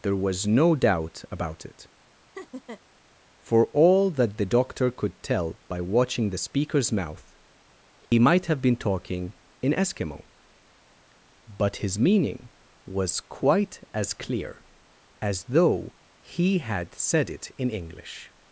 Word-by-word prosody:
There 100 -2 0
was 95 +1 -1
no 155 +10 +5
doubt 90 - 0
about 80 0 -7
it. - - -17 1.5
For 115 0 +3
all 185 +6 +5
that 125 - 0
the 105 -3 -1
doctor 125 +4 +1
could 125 - -6
tell 80 -2 -2
by 90 -1 -5
watching 115 +4 +1
the 95 - -5
speaker's 145 -3 0
mouth, 90 -8 -5 0.6
he 120 - +2
might 175 +10 +5
have 160 -5 0
been 125 -2 +3
talking 90 -4 -4 0.3
in 135 +3 +2
Eskimo. 155 - -3 1.2
But 100 -1 -2
his 100 -1 -3
meaning 155 - +2 0.3
was 95 -1 -2
quite 200 -1 0
as 105 0 -1
clear - - -7 0.6
as 100 -3 -2
though 160 - +2 0.3
he 185 +2 0
had 100 - -5
said - - +1
it - - -10
in 125 -1 -2
English. 90 -7 -11
115 Hz, 130 wpm, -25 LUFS, 95-140 Hz, 1.5 s, no